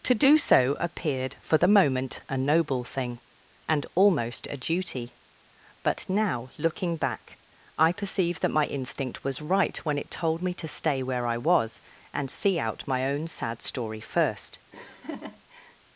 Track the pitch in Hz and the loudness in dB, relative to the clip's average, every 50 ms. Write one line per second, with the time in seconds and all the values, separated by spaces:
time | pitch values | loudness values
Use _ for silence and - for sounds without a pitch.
0 | - - 247 214 285 277 302 302 - - 170 139 123 131 - - - - - - | 2 2 2 4 6 6 6 6 6 6 6 6 6 2 0 -2 -2 -4 -4 -4
1 | - 160 135 131 131 131 - - - - - 156 - 190 208 208 170 139 131 127 | -4 -2 -2 -2 -4 -6 -6 -10 0 2 4 4 6 6 6 6 6 4 2 0
2 | 131 127 - - - - 135 131 131 143 151 170 160 - 135 123 120 - - 135 | -2 -2 -6 -8 -6 -4 -2 0 2 4 4 2 2 2 0 -2 -2 -4 -4 -4
3 | 127 123 120 117 _ _ _ _ _ _ _ _ _ - 156 147 - - _ 175 | -4 -4 -6 -8 _ _ _ _ _ _ _ _ _ 0 0 0 0 0 _ 4
4 | 196 208 175 131 113 120 120 - - - - 131 123 - 165 180 185 - - 131 | 4 4 4 2 0 -2 -6 -8 -8 -8 -8 -8 -2 -2 -2 -2 -2 -4 -4 -6
5 | 120 117 - _ _ _ _ _ _ _ _ - - - - _ _ 147 - - | -6 -6 -10 _ _ _ _ _ _ _ _ -20 -20 -20 -20 _ _ -2 -2 -2
6 | - - 185 208 220 185 131 120 123 127 - - 147 165 - - 185 175 170 156 | -4 -2 0 0 0 0 -2 -4 -6 -10 -8 -2 -2 -2 -2 0 -2 -2 -2 -2
7 | 160 127 113 - _ - - _ _ _ _ _ - - _ - 160 165 175 - | -2 -4 -4 -6 _ -20 -20 _ _ _ _ _ -20 -14 _ 2 2 2 2 0
8 | 202 185 - - 175 170 170 - - 175 - 156 151 - - 139 131 - - - | -2 0 2 2 2 0 0 -2 -2 0 2 0 0 0 -2 -4 -2 -2 -2 -2
9 | 135 127 - - - 139 135 - 151 151 185 196 170 - - - - 160 143 147 | -2 -4 -6 -4 -4 -4 -4 -4 -2 0 2 2 2 0 -2 -4 -2 -2 -2 -2
10 | - - - - - 160 160 165 175 185 180 - - - - - - 160 139 135 | -2 -4 -4 -2 0 0 0 0 -2 -4 -4 -4 -4 -4 -4 -2 0 0 0 0
11 | 131 127 127 123 123 120 117 120 123 156 180 147 113 110 - - - - - - | -2 -2 -2 -2 0 -2 -2 0 2 2 4 4 2 0 -4 -10 -12 -18 -20 -20
12 | - - - 135 139 131 - - - 196 190 151 117 110 90 - - - 131 127 | -20 -8 -6 -4 -2 -2 -2 0 2 0 0 2 -2 -2 -4 -4 -4 -2 -2 0
13 | 131 135 139 147 156 165 - - 139 117 117 - - - - 131 117 110 110 110 | 0 0 -2 -2 0 -2 -2 0 0 -4 -4 -4 -6 -6 -4 -4 -4 -4 -6 -8
14 | - - - 170 160 127 104 - - - - - _ _ - - - - - - | -10 -2 0 2 2 2 0 -2 -6 -6 -6 -10 _ _ -20 -18 -18 -18 -20 -14
15 | - - 294 - - - - - _ _ - - - - - _ _ _ _ | -10 -10 -8 -8 -10 -14 -16 -18 _ _ -20 -20 -20 -20 -20 _ _ _ _